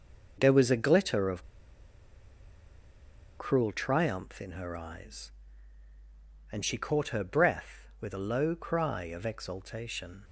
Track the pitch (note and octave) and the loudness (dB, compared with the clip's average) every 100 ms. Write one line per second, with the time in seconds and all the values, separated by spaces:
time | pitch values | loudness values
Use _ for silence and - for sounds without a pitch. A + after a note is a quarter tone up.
0 | - - - - C3+ C3+ B2 A#2+ C3 F#3 | -20 -20 -20 4 8 8 6 4 6 6
1 | - A2 F#2+ F2+ - - - - - - | 6 0 0 -2 -8 -20 -20 -20 -20 -20
2 | - - - - - - - - - - | -20 -20 -20 -20 -20 -20 -20 -20 -20 -20
3 | - - - - - C3+ A2 - - C#3 | -20 -20 -20 -12 2 2 2 -2 0 2
4 | E3 F#2 F#2+ - G2 F#2 F2 E2+ D#2+ E2+ | 2 -2 -6 -12 -10 -8 -6 -6 -8 -12
5 | F2+ - - - - - - - - - | -14 -14 -16 -18 -20 -20 -20 -20 -20 -20
6 | - - - - - G#2+ - A#2 - D3+ | -20 -20 -20 -20 -10 -6 -4 -4 -2 -2
7 | C#3+ A2+ F#2 C#3+ E3+ E2+ - - - - | 0 -4 -2 4 4 2 -10 -18 -20 -12
8 | G#2+ G2 G2 B2 D#3 E3+ - E3 D#3 G2+ | -8 -6 -2 0 -2 -2 -4 -2 -2 -4
9 | F2 E2+ A2 G#2+ - F#2+ - A2+ A#2 - | -6 -6 -6 -6 -10 -10 -10 -10 -8 -10
10 | F2+ G2 G2+ | -10 -16 -18